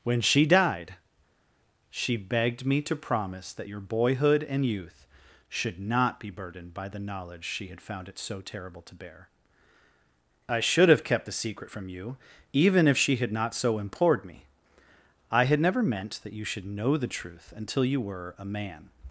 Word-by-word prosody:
When 120 0 0
she 145 +6 +6
died, 165 - +4 1.0
she 120 - -1
begged 115 +4 -1
me 135 +2 +2
to 160 +2 -2
promise 95 -10 -4
that - - -11
your 100 0 -10
boyhood 135 +8 +2
and 135 -1 -1
youth 100 -7 -6 0.5
should 90 - -4
not 120 +4 0
be 105 - -10
burdened 90 -2 -13
by 95 0 -8
the 105 +1 -12
knowledge 90 -4 -10
she 95 +2 -5
had 90 - -16
found 95 -4 -10
it 100 - -16
so 95 -1 -7
terrible 90 -2 -12
to - - -20
bear. - - -17 1.2
I - - 0
should - - +6
have - - +7
kept - - 0
the - - -10
secret 110 -3 -6
from 95 -3 -11
you, 95 +8 -10 0.4
even 175 +2 +6
if 140 - +6
she 135 - +4
had 120 -3 -2
not 110 +1 -2
so 115 -3 0
implored 110 - +1
me. 90 -4 -18 0.8
I 115 +2 +5
had 150 +3 +3
never 185 +10 +3
meant 105 - -3
that 105 -1 -12
you 110 0 -9
should 100 -3 -5
know 105 +9 0
the 125 -6 -2
truth 85 -2 -10
until 110 +5 -2
you 135 +2 +1
were 90 -5 -8
a 100 - -12
man. 100 -6 -8
110 Hz, 185 wpm, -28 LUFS, 95-130 Hz, 1.2 s, have